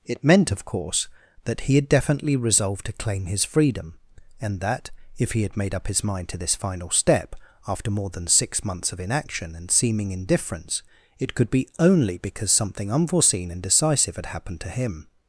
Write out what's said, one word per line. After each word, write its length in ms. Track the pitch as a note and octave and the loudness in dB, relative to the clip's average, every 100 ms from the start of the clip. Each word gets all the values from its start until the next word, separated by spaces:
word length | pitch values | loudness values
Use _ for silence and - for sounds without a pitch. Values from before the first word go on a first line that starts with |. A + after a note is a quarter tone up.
It 180 | - A#2+ | -8 0
meant, 280 | C#3 F#3+ E3+ | 6 6 6
of 140 | - | 0
course, 420 | - G2 D#2+ - - - _ - | -4 -6 -2 -2 -4 -12 _ -10
that 160 | - A#2 | -6 -4
he 140 | - | 4
had 140 | C#3 C#3 | 4 6
definitely 480 | C#3 - C#3+ D3+ C#3 | 4 4 0 2 0
resolved 500 | A#2 G#2 G2 G2 - | 2 2 2 -4 -8
to 60 | |
claim 340 | - A2+ G2 F2+ | -6 -4 -2 -2
his 180 | G#2 | -2
freedom; 540 | - D#3 D3+ G2+ D#2+ - _ - - - | 0 4 2 0 -10 -16 _ -20 -20 -8
and 200 | G#2+ G2 | -6 -2
that, 300 | G2 B2+ - - - - | -2 -4 -6 -16 -16 -4
if 140 | A#2 | -2
he 100 | A2+ | 0
had 160 | G2+ - | -2 -2
made 160 | G2+ | -2
up 140 | F#2 - | -2 -2
his 140 | F#2+ | -2
mind 280 | G#2+ F#2+ F2+ | -2 -4 -8
to 80 | F2+ | -6
this 180 | F2 - | -4 -2
final 340 | G2+ F#2 F2 | -2 -6 -2
step, 460 | - - B2 - - - _ - | 2 4 2 0 -14 -16 _ -6
after 220 | F#2+ - | -4 -2
more 200 | G2+ G2 | -2 -4
than 160 | F#2 E2+ | -6 0
six 380 | - A#2+ - | 2 2 -4
months 300 | G#2+ F2+ - | -6 -6 -6
of 60 | F#2 | -6
inaction 540 | F#2 C#3+ - - E2+ | -4 -4 -4 -10 -10
and 160 | E2 F2+ | -12 -2
seeming 420 | - A#2+ A2 G2+ | 0 2 0 -2
indifference, 680 | F#2 F#2+ E3+ - E2+ D#2+ - - _ _ _ | -6 0 0 0 -10 -8 -8 -10 _ _ _
it 160 | C3 | -6
could 160 | - A#2+ | 0 2
be 180 | C3 - - | 2 -2 4
only 380 | E3+ F#3+ G#2+ F2+ | 6 6 4 0
because 340 | G2 - G#2 | -8 -6 0
something 400 | - G#2 - G2+ | 0 0 -4 -2
unforeseen 600 | B2 E3 F3+ - F#2+ F2 | 0 2 2 2 0 -4
and 120 | F2 | -8
decisive 540 | F#2 - D#3 C#3+ - E2+ | 0 2 4 2 0 -4
had 100 | - | -8
happened 360 | - - E2+ | -10 -10 -10
to 80 | F#2 | -8
him. 360 | B2+ B2+ D#2+ D#2 _ | -6 -6 -6 -14 _